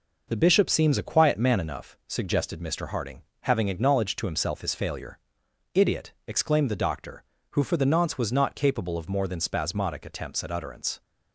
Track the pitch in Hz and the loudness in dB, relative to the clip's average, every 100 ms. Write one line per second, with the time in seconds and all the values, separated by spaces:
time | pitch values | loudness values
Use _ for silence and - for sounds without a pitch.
0 | _ _ _ 110 165 - 185 - 156 117 | _ _ _ 2 4 4 4 4 4 2
1 | - 160 156 - 127 110 80 71 - - | 2 4 4 4 2 2 0 -6 -10 -20
2 | _ - 95 92 - 80 85 - 80 101 | _ -6 0 0 0 -6 -6 -6 -4 -4
3 | 69 67 _ _ - 113 101 90 131 135 | -6 -12 _ _ -2 0 0 2 2 2
4 | 101 - 98 80 90 71 - - 92 69 | 0 -4 -4 -2 -2 -4 -6 -4 -4 -4
5 | 62 - _ _ _ _ _ 185 190 85 | -10 -16 _ _ _ _ _ 2 2 0
6 | - _ - - - 151 139 98 90 69 | -6 _ -6 -6 0 2 2 0 -2 -2
7 | - - _ _ _ - 139 156 135 160 | -10 -16 _ _ _ -2 0 2 2 2
8 | 170 - 110 131 131 - 143 - 87 85 | 0 -2 0 2 0 2 0 0 -4 -4
9 | 82 98 95 87 - 87 76 101 95 76 | -2 -2 0 -2 -2 -2 -2 -2 -2 -4
10 | 80 - 71 - 80 85 71 58 - - | -12 -10 -8 -6 -4 -6 -6 -8 -8 -8
11 | _ _ _ | _ _ _